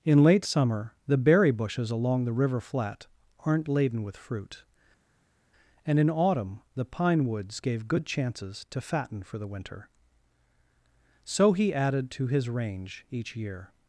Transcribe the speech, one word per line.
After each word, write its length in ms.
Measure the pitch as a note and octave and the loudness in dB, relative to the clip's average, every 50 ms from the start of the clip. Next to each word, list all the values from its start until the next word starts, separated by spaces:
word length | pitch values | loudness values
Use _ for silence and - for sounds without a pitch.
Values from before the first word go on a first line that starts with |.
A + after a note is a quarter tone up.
| _ | _
In 200 | D#3+ D3 D3 D3 | 6 6 8 8
late 200 | D#3+ F#3 G#3 - | 8 6 4 2
summer 500 | - - D#3 C3+ A#2 A2+ G#2 A2 A2+ _ _ _ | 0 0 2 2 2 0 -4 -6 -10 _ _ _
the 100 | - C#3+ | -2 0
berry 340 | C3+ B2 D3+ E3 G3 G3+ D3+ | 2 6 6 6 6 6 4
bushes 400 | A#2+ A2 A2+ G#2 - - A#2 A2 | 2 0 -4 -4 -4 -4 -4 -4
along 340 | A#2 A2+ A#2+ B2+ B2+ B2+ B2 | -2 -2 0 0 0 0 0
the 80 | A#2+ | -2
river 280 | A2+ A#2+ C#3 C3+ B2+ A#2+ | 0 0 0 0 0 -4
flat 460 | - - - C3 A2 G2+ - _ - _ _ _ _ _ _ _ - | -6 -4 -4 -4 -4 -4 -6 _ -18 _ _ _ _ _ _ _ -2
aren't 220 | D#3+ D#3 D#3+ D#3 | 0 0 0 0
laden 360 | C#3+ C#3+ C#3+ C#3+ B2+ A#2 A2+ | 0 0 2 2 0 0 -4
with 140 | G#2+ G#2 - | -6 -6 -10
fruit, 460 | - - - B2 G#2 G2 - - - _ _ _ _ _ _ _ _ _ _ _ _ _ _ _ _ _ _ _ _ _ _ _ _ _ | -12 -10 -8 -8 -8 -8 -12 -18 -20 _ _ _ _ _ _ _ _ _ _ _ _ _ _ _ _ _ _ _ _ _ _ _ _ _
and 140 | D3+ D3 D3 | 0 2 4
in 100 | D3+ D#3 | 4 2
autumn 520 | D#3+ D#3+ E3+ G3 F#3 C3 G2+ F#2+ G2+ - _ _ _ | 2 2 2 2 2 0 -4 -6 -10 -14 _ _ _
the 100 | C3 B2 | -8 -8
pine 400 | _ - - F3 F3 E3+ D#3+ C3+ | _ -4 0 2 2 4 4 2
woods 340 | A#2+ A2 G#2 G2 G2 G#2 | 0 -2 -4 -6 -10 -12
gave 300 | - - C3+ A#2 A2+ A2 | -6 -4 -4 -4 -4 -4
good 180 | A2 D#3+ F3 D#3+ | -2 -2 -2 -2
chances 600 | - - D3+ C3 B2 A2 - G2+ F#2+ G2 - - _ | -4 -4 -4 -4 -4 -6 -8 -12 -12 -12 -16 -18 _
to 100 | - C3 | -10 -10
fatten 440 | - - - D3+ B2+ - A2 G2+ F#2 | -6 -4 -4 -4 -4 -6 -10 -12 -10
for 140 | - - | -10 -10
the 100 | G#2+ G#2 | -10 -8
winter. 420 | G2 G2+ G2 F#2 - F#2+ F#2+ - _ _ _ _ _ _ _ _ _ _ _ _ _ _ _ _ _ _ _ _ _ _ _ _ _ _ _ _ | -8 -10 -10 -10 -12 -14 -16 -18 _ _ _ _ _ _ _ _ _ _ _ _ _ _ _ _ _ _ _ _ _ _ _ _ _ _ _ _
So 280 | - - - G3 G#3+ F#3 | -8 2 4 6 6 6
he 200 | F#3 G#3+ G3+ D#3+ | 4 2 2 2
added 360 | C#3 C3+ C#3 C3+ C3+ C3 B2+ | 2 0 2 0 0 -4 -6
to 160 | - - C3+ | -6 -4 -2
his 220 | A#2+ C3+ C#3+ A#2+ A#2+ | 0 0 0 0 -2
range 560 | A#2 B2 A#2 G#2+ G2 F#2 F#2+ F#2 - - _ _ | -4 -4 -4 -4 -6 -8 -10 -12 -14 -18 _ _
each 240 | - A#2+ A2 - - | -10 -8 -8 -8 -10
year. 360 | A2+ G#2+ G#2 F#2+ F2+ F#2+ - _ _ _ | -8 -8 -8 -10 -12 -14 -18 _ _ _